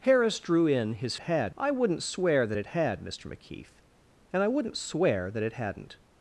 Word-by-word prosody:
Harris 250 -4 +5
drew 170 -1 +3
in 125 -7 +2
his 115 0 -4
had. 165 -3 -1
'I 280 +1 +1
wouldn't 240 - +1
swear 155 -9 +2
that 105 -1 -3
it 105 -1 -4
had, 160 -2 -1
Mister - - -10
McKeith, - - -16 0.5
and 185 - +1
I 200 - +3
wouldn't 255 -1 -1
swear 95 - 0
that 110 +2 -4
it 110 0 -3
hadn't. 105 -5 -8
160 Hz, 195 wpm, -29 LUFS, -, 0.5 s, Harris